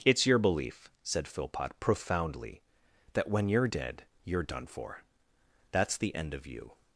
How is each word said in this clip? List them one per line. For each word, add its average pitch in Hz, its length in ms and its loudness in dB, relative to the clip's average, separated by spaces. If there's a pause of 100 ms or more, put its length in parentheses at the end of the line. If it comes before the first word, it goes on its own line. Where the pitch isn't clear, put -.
'It's 127 200 6
your 127 140 6
belief,' 78 500 0 (140)
said - 240 -4
Philpot, - 520 -6
profoundly, 80 800 -2 (520)
'that - 160 0
when 104 200 2
you're 120 180 4
dead, 69 380 -6 (200)
you're 90 180 0
done 80 260 -6
for. - 360 -12 (680)
That's - 260 2
the 107 180 -2
end 78 180 -2
of 69 140 -10
you.' 57 300 -12 (180)